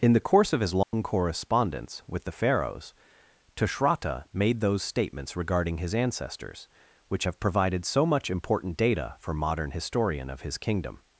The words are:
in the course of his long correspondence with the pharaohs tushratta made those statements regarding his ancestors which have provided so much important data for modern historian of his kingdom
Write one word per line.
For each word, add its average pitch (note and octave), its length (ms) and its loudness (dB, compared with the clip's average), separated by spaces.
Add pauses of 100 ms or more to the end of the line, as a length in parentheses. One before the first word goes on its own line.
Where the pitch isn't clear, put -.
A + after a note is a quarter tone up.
in A#2+ 120 8
the A#2 60 6
course G3+ 320 4
of B2+ 100 2
his F2+ 120 0
long G2 300 0
correspondence F2+ 1040 -2
with - 160 -6
the F2 80 -6
pharaohs E2 640 -2 (600)
tushratta G#2 800 0
made G#2+ 260 2
those G2+ 220 2
statements - 540 -4
regarding E2+ 420 0
his E2+ 160 -2
ancestors A2 760 -4 (400)
which - 180 -2
have F2+ 180 -2
provided F#2 440 2
so D3 220 2
much D3 240 0
important F#2 480 -2
data A2 400 0
for - 160 -6
modern D#2 380 -2
historian D#2+ 600 -2
of C2+ 120 -10
his - 160 -8
kingdom E2+ 440 -4 (180)